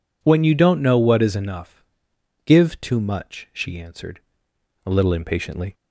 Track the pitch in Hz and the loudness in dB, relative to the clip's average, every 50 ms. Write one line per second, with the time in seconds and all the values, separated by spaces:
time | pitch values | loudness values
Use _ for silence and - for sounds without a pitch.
0 | _ _ _ _ _ 151 160 160 160 156 156 143 170 180 180 151 139 131 127 120 | _ _ _ _ _ 2 2 4 4 0 4 4 4 4 4 2 2 2 2 4
1 | 117 117 117 113 113 107 92 101 98 98 95 87 82 _ _ _ _ _ _ _ | 4 4 4 4 2 0 0 -4 -6 -8 -10 -12 -14 _ _ _ _ _ _ _
2 | _ _ _ _ _ _ _ _ _ - 156 170 175 160 - - - - 127 117 | _ _ _ _ _ _ _ _ _ 4 4 4 4 2 -4 -12 -6 -4 -4 -2
3 | 104 101 101 92 - _ - - - _ _ - - - 90 85 85 85 85 - | -2 -4 -6 -8 -8 _ -20 -20 -20 _ _ -12 -12 -10 -10 -12 -14 -16 -16 -14
4 | - 87 87 - _ _ _ _ _ _ _ _ _ _ _ _ _ 95 95 95 | -14 -14 -16 -16 _ _ _ _ _ _ _ _ _ _ _ _ _ -2 0 2
5 | 95 92 87 82 80 - 85 85 - - 76 82 90 101 - _ _ _ | 2 2 0 -2 -4 -6 -6 -6 -6 -8 -8 -8 -10 -10 -12 _ _ _